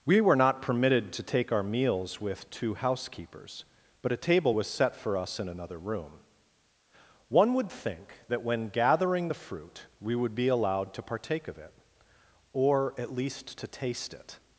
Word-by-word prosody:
We 185 Hz, +9 st, +7 dB
were 205 Hz, -7 st, +7 dB
not 130 Hz, 0 st, +5 dB
permitted 125 Hz, -5 st, +3 dB
to -, -, -5 dB
take 125 Hz, -3 st, 0 dB
our 105 Hz, -, +3 dB
meals 100 Hz, -3 st, -1 dB
with 100 Hz, -2 st, -6 dB
two 115 Hz, -3 st, -4 dB
housekeepers, 130 Hz, -7 st, -5 dB, 0.4 s
but 125 Hz, -, -1 dB
a 120 Hz, -, 0 dB
table 170 Hz, -6 st, +4 dB
was 110 Hz, -1 st, 0 dB
set -, -, +1 dB
for 100 Hz, -, -2 dB
us 90 Hz, -, -5 dB
in 105 Hz, -, -5 dB
another 85 Hz, 0 st, -10 dB
room. 80 Hz, -5 st, -7 dB, 1.1 s
One 225 Hz, +6 st, +6 dB
would 255 Hz, -7 st, 0 dB
think 100 Hz, -, -8 dB
that 120 Hz, 0 st, -1 dB
when 115 Hz, -2 st, -2 dB
gathering 175 Hz, -, +3 dB
the 155 Hz, -, -1 dB
fruit -, -, -13 dB
we 110 Hz, +4 st, -3 dB
would 120 Hz, -3 st, -1 dB
be 125 Hz, +2 st, +1 dB
allowed 95 Hz, -6 st, +1 dB
to -, -, -9 dB
partake 155 Hz, +7 st, -5 dB
of -, -, -10 dB
it, -, -, -17 dB, 0.8 s
or 135 Hz, 0 st, +3 dB
at 120 Hz, 0 st, -5 dB
least 130 Hz, +1 st, -6 dB
to -, -, -8 dB
taste 125 Hz, -1 st, -5 dB
it. -, -, -16 dB
120 Hz, 175 wpm, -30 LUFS, 100-135 Hz, 1.1 s, We